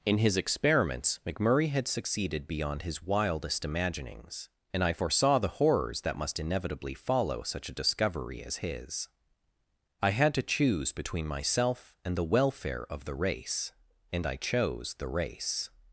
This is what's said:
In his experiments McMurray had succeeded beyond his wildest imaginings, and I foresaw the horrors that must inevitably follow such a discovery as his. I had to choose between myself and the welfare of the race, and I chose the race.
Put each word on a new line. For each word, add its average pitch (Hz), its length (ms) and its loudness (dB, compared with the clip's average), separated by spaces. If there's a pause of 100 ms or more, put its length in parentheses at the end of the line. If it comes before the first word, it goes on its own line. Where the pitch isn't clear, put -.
In 104 140 4
his 107 180 4
experiments 95 920 2
McMurray 120 420 2
had 139 180 0
succeeded 78 600 -2
beyond 73 340 -2
his 82 220 -4
wildest 92 600 0
imaginings, 87 880 -4 (240)
and 92 100 2
I 85 100 4
foresaw 131 480 4
the - 180 0
horrors 90 460 2
that 67 140 -2
must 73 220 -4
inevitably 80 560 -2
follow 92 480 0
such - 260 -6
a 64 100 -8
discovery 69 640 -2
as - 160 -6
his. 65 520 -6 (920)
I 98 100 4
had 143 240 4
to 139 80 0
choose 101 500 2
between 80 340 -4
myself 123 760 -2
and 90 120 0
the 90 60 2
welfare 80 600 2
of 76 180 -8
the 69 120 -6
race, - 580 -2 (400)
and 87 120 -2
I 67 120 -2
chose 71 580 -2
the 67 140 -4
race. - 600 -4 (240)